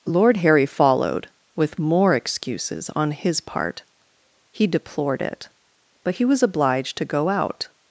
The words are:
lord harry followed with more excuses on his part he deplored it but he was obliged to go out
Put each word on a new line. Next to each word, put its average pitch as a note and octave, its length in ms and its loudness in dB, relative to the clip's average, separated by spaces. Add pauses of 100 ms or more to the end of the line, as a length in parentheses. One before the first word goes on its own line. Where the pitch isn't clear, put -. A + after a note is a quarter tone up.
lord G#3+ 320 4
harry D#3 280 4
followed C3 600 2 (280)
with D3+ 220 -2
more E3+ 380 2
excuses - 800 -6
on D3+ 160 0
his D#3 280 -4
part - 440 -6 (680)
he G#3+ 160 0
deplored D3 540 -4
it - 280 -8 (540)
but F3+ 120 -4
he B3 100 -2
was B3+ 160 2
obliged C#3+ 560 0
to D#3 80 -4
go D3 240 -2
out - 380 -4 (240)